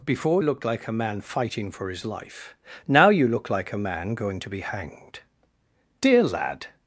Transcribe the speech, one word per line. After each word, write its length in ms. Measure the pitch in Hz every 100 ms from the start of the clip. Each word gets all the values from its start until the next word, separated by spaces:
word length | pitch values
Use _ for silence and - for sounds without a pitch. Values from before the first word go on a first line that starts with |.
"Before 360 | - 131 156 180
looked 240 | 151 139 117
like 200 | 113 -
a 60 |
man 300 | 113 110 104
fighting 480 | - 139 117 - 101
for 180 | - 95
his 160 | 90
life. 500 | 110 101 - - - - - - -
Now 220 | 143 190
you 180 | 202 123
look 220 | 113 -
like 240 | 98 92
a 60 | 107
man 360 | 101 85 92
going 240 | 113 104 95
to 100 | -
be 100 | 98
hanged. 600 | - 104 78 - - - _ _ _ _ _ _ _ _
Dear 220 | 269 247
lad! 420 | 170 90 67 69 - _